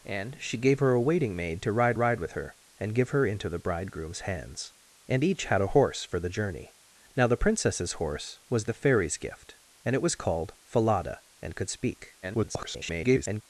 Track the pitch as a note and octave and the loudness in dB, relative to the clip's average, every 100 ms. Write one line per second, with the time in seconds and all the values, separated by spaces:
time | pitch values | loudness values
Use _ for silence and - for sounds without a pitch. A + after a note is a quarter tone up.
0 | - G2 G#2 C#3+ - A#2 C3 C#3 C#3 B2 | -6 -6 -6 -10 -8 2 4 4 4 4
1 | B2+ F3 B2 F2 F2 E2 A2+ G#2+ A#2+ A2+ | 4 2 0 -2 -2 -2 0 2 2 4
2 | A#2+ A#2+ D#2+ E2 C#2+ - _ _ G2+ A2+ | 0 0 -4 -6 -8 -14 _ _ -2 0
3 | B2+ C#3+ A#2+ G#2 G2 E2 F#2+ E2+ - D#2+ | 2 2 2 0 -4 -4 -2 -4 -6 -8
4 | D#2+ F2 - F2+ A#1 C#2 - - _ _ | -10 -8 -6 -6 -8 -12 -14 -16 _ _
5 | - B2+ D#3+ F#3+ - G2 G2 D3 A2 - | -2 0 2 0 2 2 6 6 4 0
6 | - F2 F2 G2+ G2+ D2 - _ _ _ | -6 -4 -2 -2 -4 -6 -14 _ _ _
7 | - - B2 A#2+ G#3 A3 G#2+ - F2 - | -8 0 2 4 4 4 0 0 -4 -2
8 | D#2+ C#2+ - - _ A#2+ G#2 - C#3+ A#2+ | -4 -4 -10 -16 _ -2 -2 0 4 4
9 | D#2 - - - - - _ _ - C3 | 2 -4 -8 -12 -20 -20 _ _ -2 0
10 | E3+ - - E2 D#2+ - _ B2 A2+ G2+ | 0 -2 -2 -2 -4 -10 _ 2 4 2
11 | D#2+ - _ _ F2 - F#2 - B2 F2 | -2 -12 _ _ -12 -8 -8 -4 -4 -6
12 | - - F#2 A2+ G#2 - - - - E2+ | -16 -12 -4 -2 -2 -4 -8 -10 -6 -2
13 | B2 B2+ - G#2+ | 2 2 2 -6